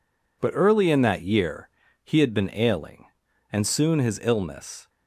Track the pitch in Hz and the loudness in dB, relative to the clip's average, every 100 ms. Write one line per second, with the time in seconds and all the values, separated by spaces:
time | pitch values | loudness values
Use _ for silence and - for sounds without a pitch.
0 | _ _ _ _ 120 135 190 220 180 147 | _ _ _ _ -4 2 2 4 4 4
1 | 120 85 87 107 82 71 - _ _ _ | 2 0 0 0 0 -6 -18 _ _ _
2 | - 156 139 107 95 - 117 87 71 - | -2 0 2 0 -4 0 0 0 -6 -20
3 | - _ _ _ _ 104 104 - 156 156 | -20 _ _ _ _ -4 -2 0 0 2
4 | 120 90 110 113 85 69 - - - _ | 0 -2 -2 -2 -2 -10 -18 -20 -20 _